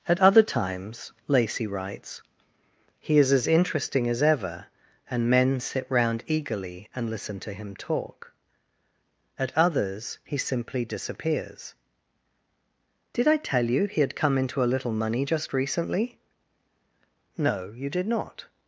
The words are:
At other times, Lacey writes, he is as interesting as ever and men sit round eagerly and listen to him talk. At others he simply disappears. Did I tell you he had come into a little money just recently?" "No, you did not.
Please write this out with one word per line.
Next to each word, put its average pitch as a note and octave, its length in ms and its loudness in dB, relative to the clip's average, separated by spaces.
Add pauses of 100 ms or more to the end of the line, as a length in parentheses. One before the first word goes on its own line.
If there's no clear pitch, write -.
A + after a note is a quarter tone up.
At F3 140 2
other G3 240 8
times, F#2+ 680 -4 (160)
Lacey A#2 400 2
writes, G2 540 -6 (760)
he D3+ 180 2
is C3+ 140 6
as C3 160 4
interesting D#3+ 640 2
as A#2+ 120 0
ever A2+ 460 0 (420)
and A#2+ 200 0
men B2+ 300 4
sit - 300 -6
round A#2 380 2
eagerly G#2 680 -6
and A#2 140 -4
listen G#2+ 320 -6
to G#2 120 -8
him G2 220 -10
talk. - 580 -6 (1040)
At C3+ 200 -4
others A#2 680 0
he - 140 -6
simply B2 480 -4
disappears. G#2 880 -6 (1400)
Did B3 140 2
I D4+ 100 4
tell B2+ 280 0
you B2+ 220 2
he E3 140 -2
had C3+ 140 0
come C3+ 220 2
into C3 260 0
a - 20 4
little B2 260 0
money A2 340 -2
just D3 280 -4
recently?" E3+ 640 -2 (1160)
"No, G#2 380 0
you C3 140 -6
did F3+ 180 -2
not. G#3+ 380 -4 (240)